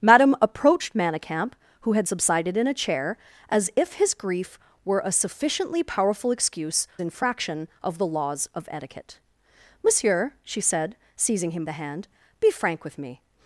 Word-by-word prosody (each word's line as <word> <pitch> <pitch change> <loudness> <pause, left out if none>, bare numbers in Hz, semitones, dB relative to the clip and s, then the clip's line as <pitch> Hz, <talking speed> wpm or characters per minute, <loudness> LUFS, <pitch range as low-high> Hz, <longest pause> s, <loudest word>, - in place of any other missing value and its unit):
Madame 245 +5 +9
approached 285 - +3
Manicamp, 170 +4 -2 0.3
who 225 - 0
had 215 -4 +2
subsided 180 0 +2
in 235 +3 +2
a 280 - +1
chair, 285 - -2 0.3
as 210 -2 +2
if 300 +6 +1
his 405 +1 +3
grief 185 -2 -5 0.3
were 195 0 +1
a 190 - -3
sufficiently 305 - +1
powerful 205 0 0
excuse 165 -9 +1
infraction 170 -3 -3 0.2
of 185 -3 -5
the 195 - +1
laws 145 -3 -3
of - - -9
etiquette. - - -13 0.6
"Monsieur," 240 - +3
she 210 - -6
said, 170 +2 +1 0.2
seizing 190 -8 +1
him 165 -1 -6
the 155 0 -6
hand, 155 +4 -9 0.3
"be 440 -1 +6
frank 165 - -3
with 155 -2 -13
me." 130 -2 -12
195 Hz, 155 wpm, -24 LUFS, 165-245 Hz, 0.6 s, Madame